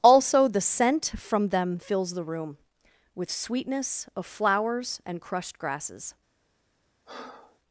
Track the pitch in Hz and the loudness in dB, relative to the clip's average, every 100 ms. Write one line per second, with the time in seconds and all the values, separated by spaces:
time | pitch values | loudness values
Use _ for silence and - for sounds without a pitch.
0 | 240 269 - 277 269 196 - - 240 311 | 10 8 6 4 4 2 -2 2 2 2
1 | - - - 214 208 185 180 175 - 196 | -2 -8 -2 0 2 0 -2 -6 -4 -2
2 | 180 180 160 160 156 143 _ _ _ _ | -2 -6 -6 -8 -8 -12 _ _ _ _
3 | _ - 170 - - 247 - 269 247 - | _ -10 -8 -8 -4 -4 -2 -6 -4 -8
4 | - - - - 214 202 220 240 247 - | -10 -12 -12 0 2 4 0 -4 -6 -10
5 | - 175 - 185 - - 156 143 - 95 | -8 -10 -6 -6 -6 -8 -6 -6 -8 -12
6 | - - _ _ _ _ _ _ _ _ | -16 -18 _ _ _ _ _ _ _ _
7 | - - - - - _ _ | -20 -16 -16 -20 -20 _ _